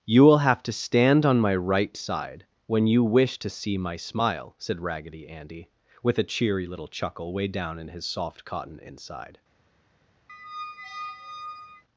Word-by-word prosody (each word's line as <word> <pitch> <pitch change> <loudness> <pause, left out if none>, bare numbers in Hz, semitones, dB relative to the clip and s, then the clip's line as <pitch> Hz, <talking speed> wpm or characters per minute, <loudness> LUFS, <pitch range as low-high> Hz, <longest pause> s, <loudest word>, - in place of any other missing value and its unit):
"You 120 +5 +8
will 150 0 +10
have 130 -4 +3
to 115 - -5
stand 125 +6 +4
on 130 -4 +5
my 100 -4 +2
right 95 +2 0
side, - - -7 0.2
when 110 0 +2
you 120 +2 +5
wish 125 +3 +3
to 105 - -6
see 100 0 -5
my 90 -2 -5
smile!" - - -4
said 85 - -6
Raggedy 80 -2 -9
Andy, 80 +1 -16 0.3
with 120 0 0
a - - +2
cheery 100 -6 -2
little 90 0 -11
chuckle 85 +1 -8
'way 100 +1 -2
down 90 -4 -6
in 80 -1 -13
his 85 +1 -11
soft - - -6
cotton - - -10
inside. - - -16
100 Hz, 155 wpm, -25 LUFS, 85-120 Hz, 0.3 s, will